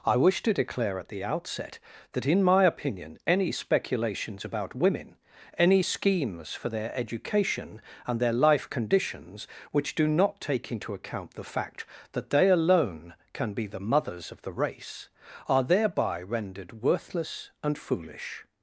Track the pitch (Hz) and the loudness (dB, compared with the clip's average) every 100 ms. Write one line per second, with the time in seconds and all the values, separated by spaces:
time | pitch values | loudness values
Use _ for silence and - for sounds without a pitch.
0 | - 117 165 - 233 190 123 - 110 95 | 2 4 4 2 0 0 -2 -2 -2 -2
1 | - 98 101 165 - - - - - - | -6 -6 -4 -4 -6 -10 -10 -12 -20 -20
2 | - 131 117 185 185 190 185 - 143 92 | -6 -2 2 4 6 6 6 4 -6 -4
3 | 78 80 - 185 185 - - 143 - 123 | -10 -6 0 2 2 -4 2 0 2 -2
4 | 113 98 - 98 107 110 107 127 180 120 | 0 -4 -8 -8 -6 -4 -6 0 0 0
5 | 76 - _ - - - 175 190 175 - | -8 -20 _ -20 -16 2 6 6 4 0
6 | 196 185 127 85 80 - 123 110 110 131 | 2 2 0 -4 -10 -8 -4 -4 -4 -4
7 | 113 113 - 214 196 - - 107 - - | -4 -6 0 0 0 -4 -8 -14 -18 -10
8 | - 117 120 117 151 151 - 127 107 190 | -4 0 2 4 4 4 2 -4 2 2
9 | - 76 80 104 - - - 151 143 - | 2 -10 -14 -14 -14 -16 -2 0 0 0
10 | 156 151 202 - - 131 - 113 - 98 | 2 4 2 0 -4 -4 -4 -6 -6 -10
11 | - 110 85 - 98 131 - - - - | -6 -8 -8 -12 -6 -6 -6 -10 -16 -16
12 | - 127 - 143 190 175 160 185 117 80 | -8 -8 0 4 6 4 6 4 4 -4
13 | 82 - _ - 117 104 104 98 101 143 | -14 -18 _ -6 -4 -2 -6 -6 0 0
14 | 139 90 - 113 98 90 139 - - - | 0 -10 -12 -10 -10 -4 -4 -4 -16 -16
15 | - _ - - - 135 131 190 220 147 | -18 _ -20 -16 0 0 4 2 4 0
16 | 110 87 92 113 101 95 87 113 123 170 | -2 -2 -4 -4 -4 -8 -12 -2 0 0
17 | - 180 156 - - _ 151 147 - 107 | -2 -8 -6 -10 -14 _ -4 -4 -2 -4
18 | 80 - - - - _ | -4 -12 -12 -12 -16 _